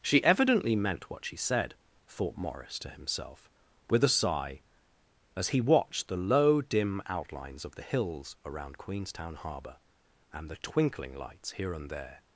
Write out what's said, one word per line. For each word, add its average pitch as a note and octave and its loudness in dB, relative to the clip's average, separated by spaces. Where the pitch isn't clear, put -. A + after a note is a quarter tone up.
"She C#3 4
evidently G#3 6
meant G2+ 0
what - -12
she - -10
said," A#2 0
thought - -4
Morris D2 -8
to - -8
himself, C#2 -8
with A#2 6
a C3+ 4
sigh, C#2 0
as - -2
he C3 2
watched C3+ 2
the F#2 -4
low, C#3+ 4
dim G#2 0
outlines C#2+ -8
of D2+ -10
the - -10
hills E2+ -4
around C#2+ -10
Queenstown F2 -8
Harbour, C#2+ -10
and D#2 -8
the D#2 -10
twinkling D2 -2
lights - -10
here F#2+ -4
and D2+ -8
there. C#2 -10